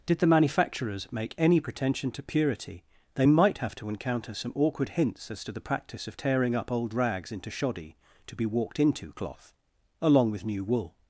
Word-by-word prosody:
Did 170 Hz, -1 st, +2 dB
the 175 Hz, -, +4 dB
manufacturers 155 Hz, -, +3 dB
make 110 Hz, -2 st, -6 dB
any 165 Hz, +1 st, +6 dB
pretension 135 Hz, -3 st, -3 dB
to 140 Hz, -, -10 dB
purity, 140 Hz, -, -2 dB, 0.3 s
they 135 Hz, -, +3 dB
might 170 Hz, +8 st, +6 dB
have 115 Hz, -4 st, -5 dB
to 105 Hz, -, -10 dB
encounter 115 Hz, +2 st, -4 dB
some 120 Hz, +4 st, -6 dB
awkward 140 Hz, -2 st, 0 dB
hints -, -, -2 dB
as -, -, -8 dB
to -, -, -8 dB
the -, -, -9 dB
practice -, -, -6 dB
of -, -, -13 dB
tearing 130 Hz, -3 st, +1 dB
up 120 Hz, 0 st, -3 dB
old 120 Hz, -2 st, -2 dB
rags 115 Hz, -7 st, -1 dB
into -, -, -9 dB
shoddy 80 Hz, -1 st, -5 dB, 0.3 s
to -, -, -13 dB
be 115 Hz, -, -1 dB
walked 115 Hz, +4 st, -3 dB
into 150 Hz, -2 st, +1 dB
cloth -, -, -11 dB, 0.5 s
along 140 Hz, -8 st, +6 dB
with 105 Hz, 0 st, -6 dB
new 100 Hz, -3 st, -4 dB
wool. 115 Hz, +1 st, -2 dB
125 Hz, 195 wpm, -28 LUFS, 110-150 Hz, 0.5 s, any